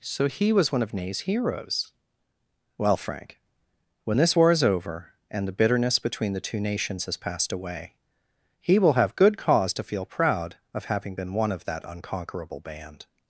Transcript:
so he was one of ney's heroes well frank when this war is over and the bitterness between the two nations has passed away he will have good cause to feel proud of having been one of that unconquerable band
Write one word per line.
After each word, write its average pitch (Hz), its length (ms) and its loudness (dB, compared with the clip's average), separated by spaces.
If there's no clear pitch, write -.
so - 260 -2
he 202 240 0
was 202 200 4
one 127 100 2
of 110 140 -4
ney's 92 260 -4
heroes 190 680 -4
well 104 220 4
frank - 420 -10
when 110 140 0
this 165 220 4
war 165 160 6
is 160 100 2
over 87 520 0
and 98 200 -4
the 98 100 -8
bitterness 120 400 4
between 110 360 -2
the 95 120 -4
two 107 140 -4
nations 104 460 -4
has 92 100 -6
passed - 360 -4
away 90 420 -8
he 190 180 4
will 175 160 6
have 110 220 2
good 208 220 6
cause 104 360 2
to 107 100 -6
feel 95 220 -6
proud 92 500 -2
of 107 120 -6
having 101 320 -4
been 92 200 -6
one 107 180 0
of 90 120 -6
that 80 220 -6
unconquerable 85 760 -8
band 78 460 -14